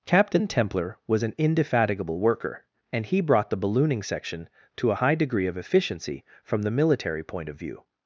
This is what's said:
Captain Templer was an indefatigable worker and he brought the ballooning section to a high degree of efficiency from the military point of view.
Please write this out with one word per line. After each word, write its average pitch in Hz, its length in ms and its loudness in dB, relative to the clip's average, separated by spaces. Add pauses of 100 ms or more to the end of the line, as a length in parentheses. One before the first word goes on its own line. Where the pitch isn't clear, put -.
Captain 196 420 4
Templer 101 480 0 (120)
was 110 160 2
an 110 160 -2
indefatigable 110 800 0
worker 101 440 0 (280)
and 110 140 -4
he 190 160 0
brought 127 280 2
the 104 80 -2
ballooning 110 440 0
section 82 460 -8 (280)
to 113 160 0
a 98 40 0
high 127 220 2
degree 120 320 0
of 90 100 -4
efficiency 87 680 -2 (200)
from 110 180 -2
the 104 100 0
military 117 520 0
point 80 260 -8
of 76 100 -12
view. 76 240 -10 (220)